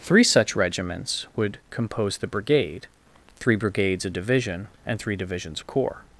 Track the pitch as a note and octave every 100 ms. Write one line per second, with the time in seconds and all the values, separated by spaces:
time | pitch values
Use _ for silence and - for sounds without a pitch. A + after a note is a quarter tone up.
0 | - G#3+ A#3+ B2+ A2 - F#2 F#2+ F2+ F2
1 | - - - - G#2 - _ - A#2 -
2 | G2+ - F#2+ G#2 G#2+ D3 F2 E2 - _
3 | _ _ _ - - A2 G#2+ F#2+ G2 F#2
4 | G2 F2+ G2 B2+ G#2+ F2 G#2+ - - A2
5 | - G2 F#2 G#2+ E2 D2+ - C3+ B2+ -
6 | -